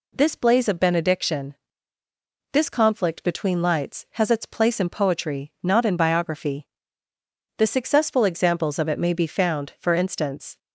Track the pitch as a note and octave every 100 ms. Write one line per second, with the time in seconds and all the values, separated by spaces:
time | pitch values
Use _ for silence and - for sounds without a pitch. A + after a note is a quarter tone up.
0 | _ - D#4 - A#3 B3 A#3+ F3 F3+ F3
1 | E3 F3+ - D3 C#3 - _ _ _ _
2 | _ _ _ _ _ C#4 D#4 - A3 G#3+
3 | E3+ D#3+ F3+ - G3 F3+ F3 D#3+ C#3+ -
4 | - - G#3 A3+ - - A3+ - F3 -
5 | G3 E3+ D#3 C#3 C#3+ _ F3 G3+ A3+ E3+
6 | D#3+ E3 E3+ D3+ D3 C#3 - _ _ _
7 | _ _ _ _ _ - A3 C4 - D4
8 | D#4 C4 G#3 E3+ F3 E3+ D3+ D3 D#3 D3
9 | F3 E3+ E3 - F3+ D3+ C#3+ _ - E3+
10 | F#3 - D3 C3 - - _